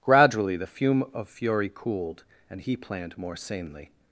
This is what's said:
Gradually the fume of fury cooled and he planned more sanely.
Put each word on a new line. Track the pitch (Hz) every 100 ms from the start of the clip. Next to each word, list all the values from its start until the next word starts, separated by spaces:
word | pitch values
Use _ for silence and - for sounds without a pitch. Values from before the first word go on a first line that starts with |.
Gradually | - 135 143 110 98 90
the | 95
fume | - 135 135 131
of | 117 101
fury | - 117 107 101
cooled | - 120 101 82 80 _ _ _
and | 92
he | 131 123
planned | - 95 87 -
more | 90 85
sanely. | - 101 85 73 78 _ _